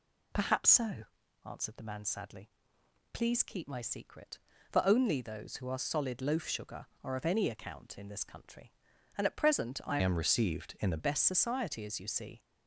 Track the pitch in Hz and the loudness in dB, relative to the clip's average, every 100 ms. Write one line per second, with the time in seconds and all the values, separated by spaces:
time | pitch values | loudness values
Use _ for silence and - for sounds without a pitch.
0 | _ _ _ - - - - - 226 127 | _ _ _ -2 2 4 8 8 6 -2
1 | 110 _ _ _ 110 110 - - 110 104 | -8 _ _ _ -12 -8 -8 -6 -6 -4
2 | 104 - 98 98 104 _ _ _ _ _ | -4 -6 -8 -12 -16 _ _ _ _ _
3 | _ - 233 240 - 180 147 131 117 - | _ -2 0 0 -2 -6 -6 -8 -6 -10
4 | - - - - _ _ - 175 190 233 | -10 -16 -14 -18 _ _ 2 4 6 6
5 | 254 139 120 107 104 - 127 131 - 160 | 6 2 0 -6 -8 -6 -4 -4 -2 0
6 | 135 120 135 160 - - - - - _ | 0 -2 0 0 0 -6 -6 -10 -12 _
7 | 135 131 165 208 170 110 104 71 - - | -4 -2 0 2 2 -2 -8 -10 -12 -12
8 | 101 101 - - - - - _ _ _ | -8 -8 -8 -12 -16 -18 -20 _ _ _
9 | _ - 202 - 302 285 117 135 - 143 | _ -2 -2 4 4 4 -2 -4 -2 2
10 | 92 87 80 - 104 78 - - 95 80 | 4 2 2 2 2 0 -6 -2 0 2
11 | 143 147 - 277 240 254 190 - 107 - | 0 0 0 0 0 -2 -2 -4 -6 -6
12 | 104 - 107 107 _ _ | -6 -6 -6 -12 _ _